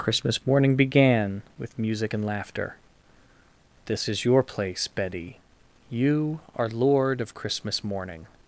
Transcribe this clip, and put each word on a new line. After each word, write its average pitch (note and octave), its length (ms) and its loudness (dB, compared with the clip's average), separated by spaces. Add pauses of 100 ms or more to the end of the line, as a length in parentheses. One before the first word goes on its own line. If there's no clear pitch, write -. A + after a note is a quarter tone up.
Christmas - 460 0
morning C3+ 280 4
began C3 680 4 (160)
with - 180 -10
music A2 380 -2
and G#2+ 120 -2
laughter. G#2 520 -6 (1080)
"This - 200 -4
is G#2 180 -4
your B2+ 200 4
place, F#2+ 420 -6
Betty. F2+ 520 -6 (500)
You D3+ 500 0 (160)
are A#2 140 -2
lord C3 520 2
of A2 140 -6
Christmas - 480 -6
morning." F#2 460 -8 (180)